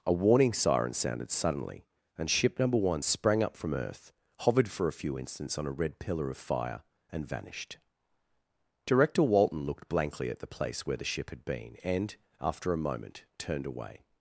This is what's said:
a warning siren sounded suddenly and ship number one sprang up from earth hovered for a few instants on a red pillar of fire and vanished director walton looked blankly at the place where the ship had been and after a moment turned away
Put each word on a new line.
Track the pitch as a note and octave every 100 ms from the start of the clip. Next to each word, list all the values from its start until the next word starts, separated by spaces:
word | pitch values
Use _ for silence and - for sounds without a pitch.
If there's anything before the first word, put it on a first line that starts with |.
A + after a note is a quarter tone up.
a | -
warning | F2 G2+ B2 C3
siren | G#2 - B1+ A#1+
sounded | A#1+ C#2+ A#1+ A#1+
suddenly | - E2+ C#2+ G1+ G1+ _ _ _ -
and | D#2+
ship | - B2 -
number | B2+ A#2+
one | F#2+ D#2
sprang | - - A2 A2
up | G#2+ -
from | D#2+
earth | C#2 G#1 - - _ _ -
hovered | - A#2+ G#2+
for | - E2+
a |
few | - D2+ C2
instants | B1+ - C#2 -
on | D2
a |
red | C2+ D#2+ -
pillar | - E2 C#2
of | C2
fire | - C2 A#1+ A1 _ _ _
and | E2 C2+
vanished | A#1+ G1+ - - - _ _ _ _ _ _ _ _ _ _ -
director | B2+ D3+ -
walton | C#3+ G2+ G2+ D#2+
looked | C#2+ C#2+ -
blankly | E2+ D2+ - B1
at | A#1
the | -
place | - B1 A#1+
where | - C2
the |
ship | - - -
had | C2
been | - B1+ A1+ -
and | F2+ F#2 G#2 - _ _
after | D#2+ - F2+
a | E2
moment | D2+ A#1+ G1+ - _ -
turned | - D2
away | C#2 B1 G#1 G1+ _ _